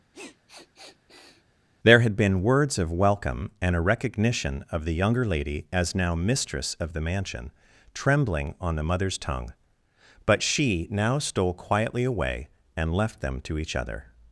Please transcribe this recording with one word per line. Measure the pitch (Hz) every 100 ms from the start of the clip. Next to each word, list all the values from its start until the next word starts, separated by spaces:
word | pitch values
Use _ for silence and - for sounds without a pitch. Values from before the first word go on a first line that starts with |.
| _ - 339 _ _ - - _ - _ _ - - _ _ _ _ _
There | 110 120
had | 117
been | 101 101 95
words | 98 131 147 123
of | 82
welcome | 85 98 101 - 62 - _
and | 90
a | 87
recognition | 85 113 113 107 110 123 71 69 -
of | 85
the | 78
younger | 80 101 120
lady | 117 80 71 73 -
as | 92 85 95
now | 87
mistress | 82 92 139 - 69 - -
of | 82
the | 80
mansion, | 82 98 92 60 58 _ _ _ -
trembling | - 135 143 123 78 73 -
on | 87 80
the |
mother's | 78 90 95 -
tongue, | - 65 58 - _ _ _ _ _ -
but | - 104
she | - - 139 87 82
now | 101 107 139
stole | - - 92
quietly | 87 - 104 113 120
away | 123 110 65 62 - _ _ -
and | 80
left | 87 110 -
them | 67 65
to | - 78
each | 78
other. | 69 60 55 - _ -